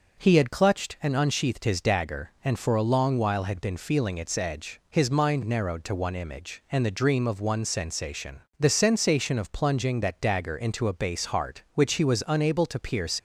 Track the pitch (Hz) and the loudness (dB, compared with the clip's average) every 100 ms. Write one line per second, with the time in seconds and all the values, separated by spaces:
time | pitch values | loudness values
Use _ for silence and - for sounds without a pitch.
0 | _ _ 196 165 127 - 196 202 - - | _ _ 6 6 4 4 4 4 -6 -6
1 | 147 131 147 - 139 - 117 90 - 95 | -2 2 0 0 -2 0 -2 0 2 2
2 | 80 73 73 _ 139 117 - 110 110 131 | 0 -8 -10 _ -4 -2 0 2 2 2
3 | 135 131 107 101 95 92 107 90 - 151 | 2 2 2 0 -2 -4 -4 -6 -2 0
4 | 110 87 82 - 87 76 - - _ 175 | 0 -4 -4 -4 -4 -6 -12 -18 _ 0
5 | 127 143 147 147 107 117 95 85 - 92 | 2 2 2 0 0 -2 -2 -4 -6 -4
6 | 90 90 82 67 90 - _ 139 117 95 | -2 -4 -8 -12 -14 -18 _ 0 0 2
7 | 135 131 120 98 107 110 110 - 82 - | 2 2 0 -2 -2 -2 -2 -4 -4 -6
8 | 76 73 73 69 _ _ 147 - 214 226 | -8 -8 -12 -14 _ _ 2 4 2 2
9 | - 147 - 127 95 - 143 139 127 123 | 2 2 0 -2 -2 -2 0 2 0 0
10 | 101 - 113 95 87 78 117 - 113 90 | -2 0 0 0 -2 -4 -4 0 -2 0
11 | 92 85 - 92 69 - _ - 143 - | -4 -4 -2 -2 -4 -10 _ 0 0 2
12 | 147 113 - 156 151 160 165 123 - 107 | 2 0 0 0 0 0 -2 -2 -4 -4
13 | 82 - | -2 -4